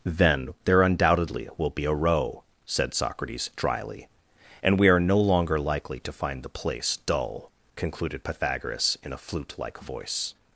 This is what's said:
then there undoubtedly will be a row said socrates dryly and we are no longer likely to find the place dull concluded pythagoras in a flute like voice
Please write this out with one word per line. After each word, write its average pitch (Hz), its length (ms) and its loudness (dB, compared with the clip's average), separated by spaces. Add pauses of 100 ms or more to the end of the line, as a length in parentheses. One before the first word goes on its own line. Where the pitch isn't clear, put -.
then 80 520 2 (100)
there 92 160 6
undoubtedly 87 640 2 (100)
will 78 120 0
be 71 160 -4
a 76 80 0
row 76 500 0 (220)
said - 300 -2
socrates - 600 -6
dryly 73 520 -4 (560)
and 95 160 4
we 98 100 8
are 90 100 8
no 92 200 4
longer 87 400 4
likely 73 400 -4
to - 120 -8
find 69 300 -6
the 64 80 -12
place - 560 -4
dull 60 460 -4 (240)
concluded 80 480 -6
pythagoras 65 800 -4
in 69 100 -8
a 65 60 -8
flute - 400 -8
like 58 200 -8
voice - 540 -8 (220)